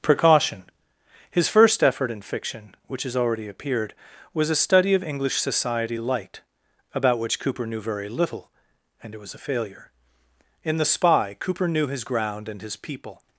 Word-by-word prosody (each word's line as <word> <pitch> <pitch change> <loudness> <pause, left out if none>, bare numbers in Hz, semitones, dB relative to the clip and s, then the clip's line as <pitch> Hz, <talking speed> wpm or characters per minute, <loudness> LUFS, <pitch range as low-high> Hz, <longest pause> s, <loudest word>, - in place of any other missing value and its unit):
"Precaution," 150 - +5 0.6
his 175 -2 +2
first 220 0 +6
effort 130 -2 +3
in 110 -3 -9
fiction, 105 0 -8
which 130 -1 -5
has 130 -2 -6
already 115 -3 -1
appeared, 110 +1 -4 0.4
was 155 0 0
a 160 - +1
study 185 +4 +5
of 190 -1 +3
English 140 -3 -2
society 115 -1 0
light, 115 -3 -4 0.5
about 130 -3 +2
which 115 0 -1
Cooper 125 -3 -3
knew 110 0 -6
very 105 -2 -5
little, 165 +10 -3 0.5
and 110 -2 -13
it 110 - -11
was 100 - -11
a - - -16
failure. 115 -8 -6 0.7
In 155 0 -1
"The 155 - +1
Spy," 145 - +3
Cooper 185 -1 -2
knew 155 -3 0
his 130 -3 -5
ground 110 -3 -4
and 105 -3 -9
his 110 -2 -7
people. - - -12
125 Hz, 170 wpm, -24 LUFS, 110-155 Hz, 0.7 s, first